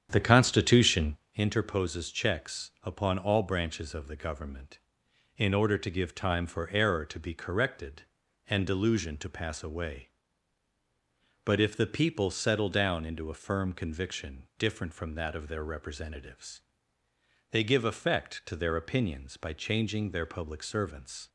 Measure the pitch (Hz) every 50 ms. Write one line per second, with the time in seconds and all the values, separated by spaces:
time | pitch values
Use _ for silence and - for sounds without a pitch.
0 | _ - - 107 - - 120 127 120 - - 110 87 - 123 123 110 - - 95
1 | 80 76 73 - _ _ _ - 104 104 - 117 98 - - 101 92 85 - 87
2 | 87 - - - - 110 92 78 - - - - - - _ _ - 101 90 -
3 | 104 95 92 95 92 104 104 113 101 87 95 87 85 80 - - 82 73 - 80
4 | 71 69 76 71 - 82 76 71 73 69 67 67 67 - - _ _ _ _ _
5 | _ _ _ _ _ _ _ - 113 98 98 101 110 104 104 95 - 101 85 92
6 | 90 82 - - - 92 87 87 87 85 - 85 85 82 95 104 110 107 90 80
7 | 76 - - 85 78 87 82 - - - 87 104 127 135 - - 73 69 69 -
8 | - _ _ _ _ _ _ _ _ - 104 98 95 87 101 95 101 113 113 104
9 | 82 80 76 76 - 85 - - 87 80 78 - - 80 76 85 85 80 69 69
10 | - _ _ _ _ _ _ _ _ _ _ _ _ _ _ _ _ _ _ _
11 | _ _ _ _ _ _ _ _ _ 107 104 98 107 104 - - 113 107 - -
12 | 151 165 - - 101 92 - - - 113 110 104 107 98 92 101 101 95 87 80
13 | 80 80 82 80 80 78 80 - - - 101 98 95 92 85 - 95 82 78 80
14 | 92 85 - - - 69 65 67 - _ _ _ 110 107 - - 95 82 - -
15 | - 80 76 82 80 78 78 80 76 76 82 78 76 78 80 76 - 80 73 -
16 | 80 78 76 71 64 73 - _ - - - - _ _ _ _ _ _ _ _
17 | _ _ _ _ _ _ _ _ _ _ - 113 110 104 135 131 110 113 101 -
18 | - 170 160 87 - - - - _ - - 78 85 82 80 82 - - - 131
19 | 120 92 73 69 67 67 - - - 82 78 - - - 107 110 110 101 104 107
20 | 107 98 85 85 82 - - 92 82 76 78 73 - - - 107 101 90 76 69
21 | 65 - - - - -